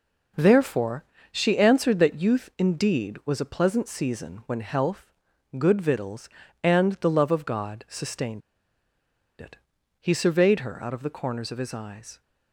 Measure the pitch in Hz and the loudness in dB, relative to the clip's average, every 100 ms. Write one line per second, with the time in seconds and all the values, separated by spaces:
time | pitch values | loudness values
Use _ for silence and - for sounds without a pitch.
0 | _ _ _ - 165 254 262 131 117 123 | _ _ _ 2 6 6 4 -4 -4 -6
1 | _ _ _ - - 180 214 262 262 190 | _ _ _ -2 0 4 6 6 2 4
2 | 160 147 190 247 - - 185 160 208 151 | 2 4 0 0 -2 -2 0 2 0 0
3 | 101 107 - 139 135 - 180 226 - - | -2 -8 -6 -4 -4 0 0 0 -6 -4
4 | 135 117 80 95 - 120 107 139 143 196 | -4 -4 -8 -14 -8 -8 -4 -2 -2 -4
5 | _ _ _ _ _ 131 160 202 160 120 | _ _ _ _ _ -2 0 2 0 -2
6 | 98 110 - - - _ 175 175 190 196 | -4 -12 -16 -20 -20 _ 2 4 2 0
7 | 170 156 143 165 147 113 104 110 - - | 0 2 2 0 -2 -6 -6 -12 -14 -12
8 | 143 - 123 110 _ _ _ _ _ _ | -10 -6 -6 -8 _ _ _ _ _ _
9 | _ _ _ _ - - _ _ _ _ | _ _ _ _ -20 -20 _ _ _ _
10 | - 170 180 165 185 208 131 90 117 123 | -4 0 0 4 4 2 -2 -10 -10 -8
11 | 143 - 131 117 113 120 127 117 107 101 | -8 -6 -6 -6 -8 -8 -8 -8 -12 -16
12 | 113 - _ _ _ | -20 -20 _ _ _